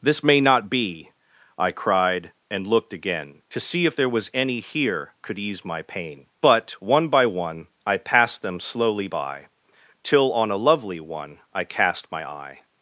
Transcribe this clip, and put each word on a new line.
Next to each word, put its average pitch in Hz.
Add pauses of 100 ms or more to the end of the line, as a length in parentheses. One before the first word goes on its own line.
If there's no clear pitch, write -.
"This 147
may 143
not 127
be," 95 (480)
I 92
cried, 92 (180)
and 98
looked 110
again, 80
To -
see 175
if 160
there 135
was 113
any 127
here 101
could 98
ease 101
my 82
pain; 80 (120)
But, 117
one 143
by 135
one, 85 (180)
I 101
passed -
them 90
slowly 107
by, 71 (560)
Till 135
on 110
a 101
lovely 117
one 76 (120)
I 92
cast -
my 78
eye. 69 (200)